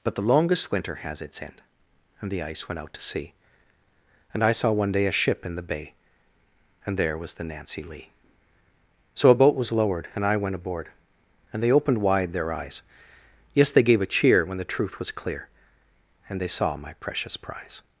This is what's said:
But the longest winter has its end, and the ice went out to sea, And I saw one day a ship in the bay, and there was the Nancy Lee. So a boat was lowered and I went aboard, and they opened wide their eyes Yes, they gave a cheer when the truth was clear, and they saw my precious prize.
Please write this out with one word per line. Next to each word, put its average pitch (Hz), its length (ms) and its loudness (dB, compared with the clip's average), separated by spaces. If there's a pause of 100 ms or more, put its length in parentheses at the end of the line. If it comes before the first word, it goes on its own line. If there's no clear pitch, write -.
But 110 120 -2
the 107 60 -2
longest 156 500 2
winter 90 240 -4
has 78 260 -10
its 76 200 -10
end, 73 200 -16 (600)
and 98 100 -6
the 95 100 -4
ice 80 260 -8
went 82 120 -6
out 73 140 -14
to - 80 -12
sea, - 320 -6 (1000)
And 110 100 2
I 110 80 6
saw 113 200 2
one 104 200 0
day 98 160 2
a 92 40 0
ship - 340 0
in 87 100 -6
the 87 60 -6
bay, 80 320 -8 (920)
and 98 120 -4
there 80 200 -2
was 82 160 -10
the - 100 -10
Nancy 78 400 -10
Lee. 76 280 -16 (1040)
So - 160 6
a 123 60 10
boat 135 200 6
was 123 180 -2
lowered 101 420 0
and 101 100 -2
I 104 120 2
went 98 180 -2
aboard, 87 340 -8 (600)
and 110 100 -4
they 120 100 4
opened 135 280 4
wide 95 340 2
their 82 180 -2
eyes 76 300 -8 (720)
Yes, 143 180 4
they 131 120 6
gave 117 180 6
a 98 40 2
cheer 98 400 4
when 92 140 -8
the 90 120 -8
truth - 260 -4
was - 140 -8
clear, - 380 -8 (800)
and 95 100 -6
they 92 80 -2
saw 80 300 0
my 73 240 -14
precious - 340 -6
prize. - 460 -14 (200)